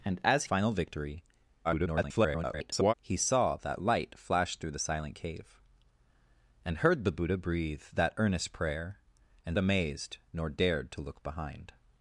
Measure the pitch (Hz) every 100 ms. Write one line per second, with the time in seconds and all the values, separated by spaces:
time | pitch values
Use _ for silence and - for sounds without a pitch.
0 | 104 90 104 139 - 98 107 95 78 78
1 | 73 76 _ _ _ _ 82 78 87 80
2 | 76 - 101 73 76 76 - - 98 117
3 | - 92 - 131 95 73 76 - 98 104
4 | - - - 90 90 - 82 73 - 78
5 | 76 - 87 80 - - _ _ _ _
6 | _ _ _ _ _ _ 87 80 165 170
7 | 95 73 85 92 87 85 78 76 - -
8 | 85 - 110 87 - - 82 76 85 -
9 | _ _ _ - - 85 95 98 80 71
10 | - - _ 82 80 69 90 80 65 -
11 | 71 - 71 78 73 76 82 _ _ _